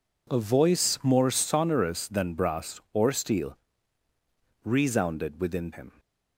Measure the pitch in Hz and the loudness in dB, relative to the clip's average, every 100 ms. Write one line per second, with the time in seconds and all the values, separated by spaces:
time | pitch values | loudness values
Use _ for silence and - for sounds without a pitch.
0 | _ _ _ 131 107 131 165 180 - - | _ _ _ -4 2 4 4 4 0 0
1 | 131 127 131 - - 151 165 147 85 85 | 2 4 4 0 0 0 2 0 0 -4
2 | - 101 90 82 87 80 - - _ 107 | -4 -2 -2 0 -2 -2 -8 -16 _ 0
3 | 113 135 - 101 69 - _ _ _ _ | 0 0 -2 -2 -2 -10 _ _ _ _
4 | _ _ _ _ _ _ 107 127 143 113 | _ _ _ _ _ _ -2 0 2 2
5 | 90 80 78 78 90 87 85 - 64 _ | 0 -2 -6 -4 -4 -2 -6 -10 -18 _
6 | _ _ _ | _ _ _